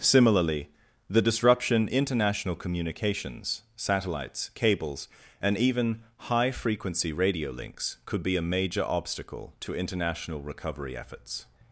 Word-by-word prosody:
Similarly, 90 - +6 0.4
the 115 +3 +6
disruption 115 0 +5
international 105 -9 +1
communications 90 - -3
satellites, 95 - -2
cables, 80 -10 0 0.3
and 100 +1 +2
even 120 -2 +2 0.3
high 120 +2 +4
frequency 95 -9 -1
radio 90 -3 +1
links 60 -1 -5
could - - -3
be 95 0 +1
a 90 - 0
major 90 +1 0
obstacle - - -4
to - - -6
international 85 -3 -3
recovery 70 -2 -7
efforts. - - -9
95 Hz, 115 wpm, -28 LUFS, 80-115 Hz, 0.4 s, Similarly